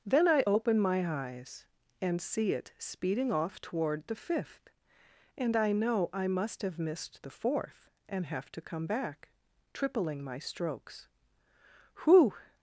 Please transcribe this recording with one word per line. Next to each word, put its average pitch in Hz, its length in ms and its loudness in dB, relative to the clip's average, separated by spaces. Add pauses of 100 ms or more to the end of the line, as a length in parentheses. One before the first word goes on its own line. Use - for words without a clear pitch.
Then 294 220 4
I 311 180 4
open 220 340 2
my 175 500 0
eyes 123 380 -14 (340)
and 175 200 0
see 214 320 -2
it 127 260 -4
speeding 220 540 -2
off 165 280 -2
toward 151 460 -2
the 226 80 -6
fifth, - 560 -6 (680)
and 233 200 0
I 214 160 2
know 214 400 0
I 190 160 -2
must 190 340 -2
have 175 160 -4
missed 160 440 -6
the 135 80 -10
fourth - 600 -4 (180)
and 190 180 -4
have 131 260 -8
to - 80 -10
come 160 260 -6
back, 196 440 -6 (420)
tripling 170 500 -2
my 131 160 -8
strokes. - 720 -8 (960)
Whew 311 300 8 (280)